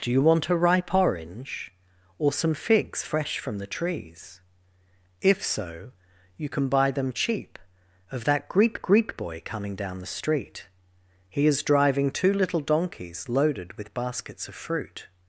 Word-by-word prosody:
Do - - -3
you 130 +2 +4
want 165 +1 +5
a 180 - +4
ripe 175 +1 +3
orange, 105 - -1 0.4
or 145 -1 +2
some 160 +1 +1
figs 220 +8 +2
fresh 155 -1 -2
from 105 - -5
the 100 - -7
trees? 95 - -6 0.8
If 195 +1 +4
so, 90 +3 -4 0.5
you 150 - -5
can 140 -1 -1
buy 135 +1 +4
them 130 -1 -2
cheap 225 - -2 0.5
of 125 -3 -5
that 145 -1 +1
Greek 215 +4 +3
Greek 215 +4 +4
boy 80 -1 -7
coming 100 -3 -6
down 95 -2 -6
the 90 - -8
street; 155 -3 -3 0.6
he 145 +10 +1
is 145 -3 +4
driving 140 -1 +4
two 185 +7 +3
little 190 -4 +1
donkeys 145 - -2
loaded 135 -8 0
with 105 -1 -11
baskets 125 0 -5
of - - -13
fruit. - - -6
140 Hz, 155 wpm, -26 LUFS, 105-165 Hz, 0.8 s, want